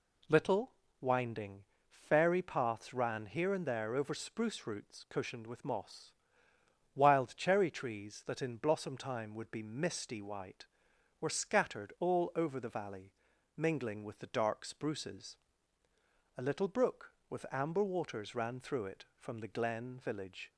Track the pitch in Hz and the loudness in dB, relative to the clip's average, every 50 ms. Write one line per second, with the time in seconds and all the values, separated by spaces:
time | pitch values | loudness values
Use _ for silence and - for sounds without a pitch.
0 | _ _ _ _ - - 151 156 - - 185 202 247 - _ _ _ _ _ _ | _ _ _ _ 2 6 6 6 8 6 2 2 2 -4 _ _ _ _ _ _
1 | 135 127 127 127 123 117 113 110 104 98 98 98 101 _ _ _ _ _ - - | 2 2 2 2 2 -2 -4 -6 -6 -8 -10 -16 -18 _ _ _ _ _ -20 -20
2 | - - 156 151 165 170 175 185 175 - - 156 127 117 113 110 - - - 123 | 2 6 8 8 8 8 4 2 0 0 0 2 2 2 2 -2 -6 -6 0 0
3 | 123 117 110 110 107 101 98 156 175 196 202 190 175 139 120 113 110 107 120 139 | 0 2 0 -4 -6 -6 -4 -2 -2 0 -2 -2 -2 -2 -2 0 -2 0 0 0
4 | 139 - 156 - - - _ - 233 226 - - - 123 107 104 - _ - - | 0 0 -4 -6 -6 -8 _ -2 -2 -2 -2 -6 -8 -6 -8 -8 -8 _ -20 -20
5 | - _ - 147 123 - - 120 110 113 120 - - 139 120 101 - - - - | -18 _ -6 -4 -4 -4 -8 -10 -10 -12 -12 -8 -4 -4 -4 -4 -4 -10 -18 -20
6 | - - _ _ _ _ _ _ _ _ _ _ _ _ _ _ _ _ _ 139 | -20 -20 _ _ _ _ _ _ _ _ _ _ _ _ _ _ _ _ _ 8
7 | 139 143 143 135 127 - - - - 175 190 208 196 147 - - - 123 110 104 | 8 10 10 8 4 0 -6 -2 2 4 6 6 4 2 0 -4 -6 -6 -6 -6
8 | 101 104 - - - - 123 - 147 123 117 107 - 151 156 - - 143 135 123 | -8 -10 -14 -10 -6 -6 -4 -4 -4 -6 -4 -2 2 2 2 2 0 -8 -8 -6
9 | - 139 127 117 110 107 107 110 113 - - 113 107 107 110 131 165 170 - - | -6 -6 -4 -4 -6 -6 -8 -10 -10 -6 -8 -8 -8 -6 -4 -2 -2 -2 -2 -4
10 | - - 123 107 101 101 104 101 92 95 - _ - _ _ _ _ _ _ _ | -8 -8 -8 -8 -8 -8 -8 -8 -8 -10 -14 _ -20 _ _ _ _ _ _ _
11 | _ _ _ _ - - - - - _ - 208 170 - - 113 104 - - _ | _ _ _ _ -4 -4 -2 -4 -2 _ 2 2 2 2 -4 -10 -10 -10 -4 _
12 | 175 180 180 175 175 170 - 165 165 151 131 131 117 113 - 113 101 101 98 95 | 2 2 4 4 2 0 0 0 0 0 -2 -6 -6 -4 -6 -6 -6 -6 -10 -12
13 | 95 98 _ _ _ _ _ _ _ _ _ - 151 165 160 139 123 113 104 107 | -12 -16 _ _ _ _ _ _ _ _ _ 0 0 0 2 0 -2 -4 -4 -4
14 | 104 104 101 _ - - - 123 110 107 - - - - - _ - 151 151 - | -8 -10 -10 _ -14 -2 0 2 4 4 2 0 -8 -14 -8 _ -4 -2 -2 -4
15 | - - - 92 - - - _ _ _ _ _ _ _ _ _ _ _ _ _ | -6 -10 -10 -12 -14 -18 -18 _ _ _ _ _ _ _ _ _ _ _ _ _
16 | _ _ _ _ _ _ _ - 127 139 139 - 196 190 - 247 254 196 - _ | _ _ _ _ _ _ _ -4 -2 -2 0 0 0 0 4 4 2 2 2 _
17 | - - _ _ _ _ - 123 - - - 135 139 156 165 196 208 196 180 180 | -20 -20 _ _ _ _ -8 -8 -6 -4 -2 -2 -2 0 2 0 0 2 0 -2
18 | 151 - - 113 104 - - 123 113 117 127 127 - - 151 127 101 95 - _ | -2 -2 -6 -8 -8 -4 -4 -2 -2 -2 -4 -8 -6 -2 -2 -2 -2 -4 -8 _
19 | - _ _ _ - - 120 113 107 107 _ 120 117 117 117 113 120 127 127 127 | -18 _ _ _ -10 -8 -8 -6 -8 -6 _ 0 0 0 0 -2 -6 -8 -10 -6
20 | - 139 113 101 95 92 - - - - _ | -6 -4 -4 -4 -6 -10 -10 -14 -16 -14 _